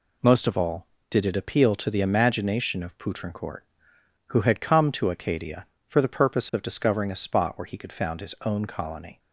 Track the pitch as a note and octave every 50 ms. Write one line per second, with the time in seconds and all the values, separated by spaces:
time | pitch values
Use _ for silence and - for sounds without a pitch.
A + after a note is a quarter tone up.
0 | _ _ _ _ - A#2+ B2+ A#2+ - A#2 G2 F#2+ F2 E2+ E2 E2 - _ _ _
1 | _ _ - A2 F#2+ G2 F2 F#2+ - - - D3 C3+ A2+ G#2 - - A2 G#2 G2+
2 | G2 F#2+ G2+ G#2+ A#2 B2 A#2 A2+ G2+ G2+ G2+ A#2+ - - - F#2+ F2 F2 - _
3 | - G#2 F#2 - - F2 E2 - - D#2 D2+ - _ _ _ _ _ _ _ _
4 | _ _ _ _ _ _ - A#2+ F#2+ - G#2+ - - - E3 D#3+ D#3 D3 C#3 -
5 | A#2 F#2 F2 - - G#2 E2+ D#2+ - D#2 D#2 F2 - _ _ _ _ _ - D3+
6 | C3 C3+ - - C#3 C3 - B2+ - - - G#2 - - - - - A2+ G2+ G#2+
7 | G2+ G2+ F#2+ - - - - G#2+ F2 E2+ - - F2 - - F2+ - F#2 - -
8 | G2 D#2+ E2 E2 G2+ F#2+ - _ - A2+ G#2 G#2 G#2+ G#2 - - E2 D#2 D#2+ D#2+
9 | E2+ - - _ _ _